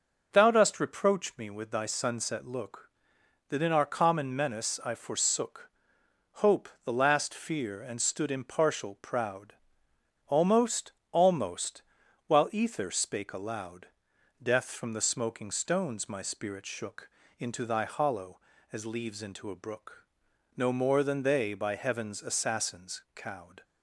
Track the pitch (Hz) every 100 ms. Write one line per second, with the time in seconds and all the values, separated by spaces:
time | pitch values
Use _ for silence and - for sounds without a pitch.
0 | _ _ _ 196 220 226 196 - 147 -
1 | 202 196 - - 107 101 110 113 110 -
2 | 131 117 - 113 131 127 104 - - _
3 | _ _ _ _ _ 139 165 160 143 -
4 | 170 165 135 131 147 110 - - 127 113
5 | - 110 - - 135 - - _ _ _
6 | _ _ _ - 208 190 - - - 120
7 | 139 147 - - - 156 113 98 127 117
8 | - - 147 135 123 - 156 - 104 101
9 | - 123 110 98 107 _ _ _ _ _
10 | _ _ _ 143 180 220 233 - - _
11 | _ 170 185 165 95 87 - - _ _
12 | _ _ _ 151 151 214 226 - 90 -
13 | - 107 98 95 101 113 90 90 - _
14 | _ _ _ _ 120 127 - - 120 110
15 | - - 113 - 104 - - 180 175 107
16 | - 98 92 - 104 98 - - 104 -
17 | - _ _ _ 120 113 113 110 107 -
18 | 147 110 92 - _ _ _ 113 110 117
19 | 117 104 107 95 107 92 107 107 - -
20 | _ _ _ _ _ - 127 127 131 139
21 | 139 139 135 143 104 98 104 104 131 117
22 | 107 101 127 - 123 110 - 90 90 -
23 | _ - 113 95 87 95 _ _